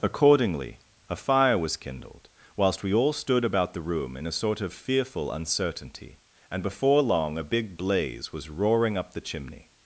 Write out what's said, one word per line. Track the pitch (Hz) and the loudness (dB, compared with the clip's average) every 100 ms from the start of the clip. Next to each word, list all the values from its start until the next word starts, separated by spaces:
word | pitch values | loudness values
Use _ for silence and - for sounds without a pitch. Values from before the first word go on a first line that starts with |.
Accordingly | 101 - 143 143 113 76 62 - _ _ _ | -2 6 6 8 4 -2 -6 -12 _ _ _
a | |
fire | 90 - 135 135 104 | -6 2 4 4 4
was | 80 - | 0 -4
kindled, | 65 65 64 - - _ - | -8 -10 -14 -18 -20 _ -14
whilst | - 95 92 | 2 2 2
we | 98 | 0
all | 104 139 | 2 2
stood | 143 - 123 | -2 0 0
about | 117 95 90 | 2 0 0
the | 92 | -4
room | 80 82 65 64 | -4 -2 -4 -6
in | |
a | 80 | -6
sort | - 110 104 | -4 -2 -2
of | 95 | -6
fearful | - - 131 123 87 73 | -8 -2 0 0 -4 -4
uncertainty; | 76 80 - 90 - 67 - - - _ _ _ | -4 -4 -2 -2 -4 -14 -16 -18 -20 _ _ _
and | 92 | -4
before | 95 - 135 143 | -4 0 4 4
long | 131 87 78 78 | 4 2 0 -4
a | |
big | 78 113 110 85 | -2 -2 -4 -6
blaze | 95 98 73 58 - | 0 0 0 -6 -10
was | 80 78 | -10 -10
roaring | 78 104 113 113 101 | -2 2 4 2 -2
up | 87 | -4
the | - | -10
chimney. | - 78 65 - - _ | -8 -10 -10 -14 -20 _